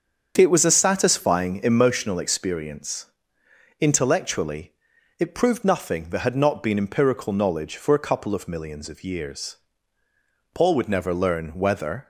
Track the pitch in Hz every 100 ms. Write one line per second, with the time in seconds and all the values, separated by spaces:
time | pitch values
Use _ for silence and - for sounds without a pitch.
0 | _ _ _ - 185 165 170 - 190 196
1 | 180 - - 87 90 98 120 117 123 120
2 | 107 90 76 - 98 85 76 73 - -
3 | - _ _ _ _ _ _ _ 151 143
4 | 131 156 - - 78 76 82 _ _ _
5 | _ _ 170 - 247 233 196 175 - 82
6 | 82 92 123 127 147 110 110 101 101 -
7 | 139 127 - 98 101 80 78 - - 147
8 | - 131 107 101 - 82 78 73 73 76
9 | 92 87 71 69 - - _ _ _ _
10 | _ _ _ _ _ - 175 151 107 95
11 | 90 87 92 82 80 87 98 98 76 104